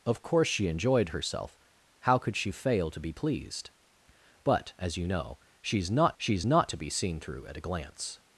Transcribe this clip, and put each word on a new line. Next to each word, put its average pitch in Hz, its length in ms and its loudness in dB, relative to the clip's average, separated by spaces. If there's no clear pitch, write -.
'Of 117 200 0
course 165 240 4
she 101 200 0
enjoyed 101 420 2
herself; - 500 -6
how 127 160 6
could 117 180 -2
she - 140 -2
fail 95 400 0
to 80 100 -8
be 80 140 -6
pleased? - 560 -6
But, - 360 2
as 90 180 -2
you 87 100 -2
know, 90 320 -4
she's 92 300 0
not 151 260 4
she's 98 300 0
not 151 240 4
to - 80 -8
be 76 120 -6
seen 85 300 -2
through - 280 -10
at - 100 -12
a - 40 -10
glance! - 580 -6